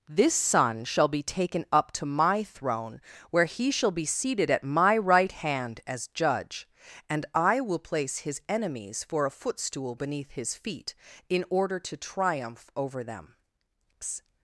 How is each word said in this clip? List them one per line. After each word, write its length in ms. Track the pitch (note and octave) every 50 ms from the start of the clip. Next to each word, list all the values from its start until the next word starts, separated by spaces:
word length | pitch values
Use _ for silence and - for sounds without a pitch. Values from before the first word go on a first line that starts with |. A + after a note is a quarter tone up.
| _ -
This 240 | D3+ E3+ B3 E4 -
Son 500 | - - - - E3+ C3+ A#2 A2+ A2 A2+
shall 240 | - - F3 D3+
be 160 | D3 D3 D3 C#3+
taken 420 | - - F#3+ F3+ E3+ - E3+ - _
up 200 | - D3+ - - -
to 120 | - D#3+
my 380 | C#3+ C#3+ D3 D#3+ F3 G3 G#3+ G#3+
throne, 580 | - - - C3+ C3 A2+ A2 A2+ A2+ A#2 B2+ _ - - - - _
where 160 | - E3+ E3+
He 260 | D#3+ - - A#3+ C4+
shall 200 | C4+ - - G#3
be 140 | F3 E3+ D#3
seated 440 | - - - - C4 C4 G3+ E3+ C#3
at 140 | C3+ - -
my 340 | C3+ C#3+ D#3+ F3+ G3 A3
right 340 | A3+ G3+ F#3 F3+ F3+ F#3+ F#3
hand 500 | - - - D3+ C#3 C3 B2 A#2 A2+ - _
as 220 | - C3 A#2 -
Judge, 600 | - _ - F#3 D#3 B2+ G#2+ F2 _ - - - _ _ _ - - - - _ _
and 160 | D3+ D3+ D3 - -
I 280 | E3 E3 F#3 A3+ C4+
will 180 | C4+ G#3+ F3 D#3+
place 400 | - - E3+ D#3 C#3+ C3 - -
his 220 | - D3+ C#3 - _ -
enemies 540 | G3 A3 A3 F3+ C#3 A#2 G2+ G2 A2 - -
for 220 | - E3 D3+ C#3+
a 60 | C#3
footstool 640 | - - - B3+ - - - - - C#3+ C3+ B2 A#2+
beneath 360 | B2 C#3+ C#3 D3 C#3+ C#3 -
his 240 | - C#3+ A#2 - -
feet 400 | - - - F3 - - - - _ - - - - _ _
in 160 | F#3 F3+ F3+ -
order 300 | F#3 F#3 G3 F#3 F#3+ F3+
to 160 | - - D#3
triumph 760 | C#3+ - - - G3 F#3+ F3+ E3 C#3 B2 A#2 A#2 - - - _
over 280 | - C#3 C3+ C3 C3 A#2
them. 320 | A2+ A2+ F#2+ D#2 - _ _ _ _ _ _ _ _ _ _ _ _ _ _ - - - - _ _ _ _